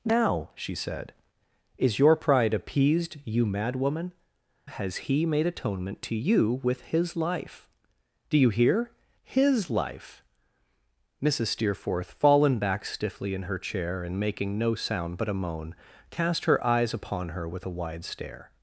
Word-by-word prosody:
'Now,' 225 Hz, -, +2 dB
she -, -, -6 dB
said, -, -, -6 dB, 0.6 s
'is 125 Hz, -4 st, +1 dB
your 155 Hz, +3 st, +9 dB
pride 130 Hz, -8 st, +3 dB
appeased, 150 Hz, -, +1 dB
you 120 Hz, -1 st, +1 dB
madwoman? 130 Hz, -, -2 dB, 0.5 s
Has 95 Hz, -2 st, -6 dB
he 145 Hz, +4 st, +2 dB
made 155 Hz, -1 st, +2 dB
atonement 100 Hz, -, -4 dB
to 115 Hz, -, -3 dB
you 125 Hz, -, +3 dB
with 125 Hz, 0 st, 0 dB
his 170 Hz, +1 st, -1 dB
life! 165 Hz, +1 st, -4 dB, 0.6 s
Do -, -, +2 dB
you 130 Hz, -4 st, +7 dB
hear? 195 Hz, -, +3 dB, 0.3 s
His 265 Hz, -, +2 dB
life!' -, -, -4 dB, 1.0 s
Missus 140 Hz, -7 st, +1 dB
Steerforth, 100 Hz, -4 st, -2 dB
fallen 145 Hz, -3 st, +6 dB
back 100 Hz, -1 st, -1 dB
stiffly 100 Hz, -2 st, -4 dB
in 95 Hz, 0 st, -5 dB
her 95 Hz, 0 st, -3 dB
chair, 90 Hz, -2 st, -4 dB
and 90 Hz, +3 st, -4 dB
making 105 Hz, -1 st, -2 dB
no 115 Hz, 0 st, +2 dB
sound 85 Hz, -4 st, -3 dB
but 110 Hz, +1 st, -2 dB
a -, -, -1 dB
moan, 85 Hz, -3 st, -5 dB, 0.3 s
cast 170 Hz, 0 st, -1 dB
her -, -, +4 dB
eyes 120 Hz, -1 st, +3 dB
upon 90 Hz, -6 st, -5 dB
her 85 Hz, 0 st, -6 dB
with 90 Hz, +2 st, -8 dB
a 90 Hz, -2 st, -6 dB
wide 85 Hz, -1 st, -6 dB
stare. -, -, -9 dB
115 Hz, 150 wpm, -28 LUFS, 95-150 Hz, 1.0 s, your